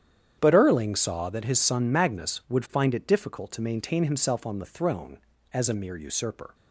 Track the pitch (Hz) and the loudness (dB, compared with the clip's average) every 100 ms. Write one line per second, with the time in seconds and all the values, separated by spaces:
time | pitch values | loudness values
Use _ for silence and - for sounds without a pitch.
0 | _ _ _ _ 156 175 294 143 107 101 | _ _ _ _ 6 8 6 4 0 0
1 | - 85 87 110 110 131 - 123 120 147 | -2 -2 -6 -6 -2 2 2 2 0 2
2 | 180 98 80 - _ 127 - 143 135 120 | 0 -2 -8 -8 _ -2 0 0 2 0
3 | - 202 - - 98 - 113 113 - 165 | 0 0 0 -12 -10 -6 -4 -4 -2 -2
4 | 156 143 - 120 117 101 90 - 170 98 | 0 0 0 -2 -4 -6 -8 -4 -2 -2
5 | 69 69 _ _ _ 127 120 107 92 87 | -8 -18 _ _ _ -2 0 -2 -6 -10
6 | 73 - 117 - - _ _ | -6 -4 -4 -8 -18 _ _